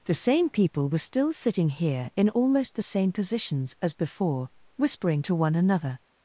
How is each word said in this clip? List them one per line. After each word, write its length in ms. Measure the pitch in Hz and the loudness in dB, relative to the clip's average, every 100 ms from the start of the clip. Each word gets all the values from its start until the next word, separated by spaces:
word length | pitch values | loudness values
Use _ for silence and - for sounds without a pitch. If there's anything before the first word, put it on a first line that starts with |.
The 100 | - | 0
same 340 | 165 - 302 339 | 0 2 2 2
people 400 | - 185 - 139 | 2 2 2 -2
were 80 | 156 | 0
still 340 | - 254 294 | 0 0 0
sitting 380 | 320 240 - 160 | 0 -2 0 0
here 400 | 139 165 127 127 | 0 -2 -2 -4
in 140 | - 208 | 0 2
almost 480 | 240 254 269 262 - | 2 2 2 0 -4
the 80 | |
same 280 | 202 202 190 | -2 0 0
positions 640 | 185 190 226 - 139 131 - | 0 -2 -2 -2 -2 -4 -4
as 140 | 175 | -6
before, 540 | - 156 - 185 135 127 - - - | -2 -6 -2 -2 -2 -6 -14 -20 -4
whispering 460 | 285 - 180 147 | -2 0 0 0
to 120 | 143 | 0
one 220 | 170 156 165 | 0 2 2
another. 440 | 185 185 143 131 _ _ | 2 2 -2 -10 _ _